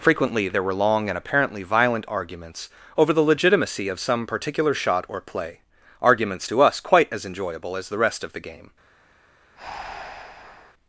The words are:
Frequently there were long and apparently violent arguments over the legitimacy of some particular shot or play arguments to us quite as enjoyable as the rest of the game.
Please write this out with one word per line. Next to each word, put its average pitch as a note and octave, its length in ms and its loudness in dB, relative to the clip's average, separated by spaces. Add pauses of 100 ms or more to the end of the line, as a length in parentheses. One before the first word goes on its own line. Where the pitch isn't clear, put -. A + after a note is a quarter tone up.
Frequently A#2+ 460 2
there F#2+ 160 0
were F#2+ 100 -2
long G#2+ 360 2
and F2+ 80 -4
apparently A#2 440 -2
violent A2+ 460 2
arguments F2 640 -10 (280)
over D#3+ 160 6
the D#3+ 80 4
legitimacy D#3 680 2
of F#2 120 -6
some A#2 260 -2
particular C#3+ 480 -2
shot F2+ 340 0
or F#2+ 140 -8
play F2 400 -10 (400)
arguments G#2+ 460 2
to A2+ 160 0
us C3+ 180 4
quite - 340 4
as G2+ 120 -8
enjoyable F2+ 500 -6
as F#2+ 140 -8
the G#2 100 -6
rest A2 240 0
of E2 80 -10
the - 160 -12
game. - 240 -18 (2250)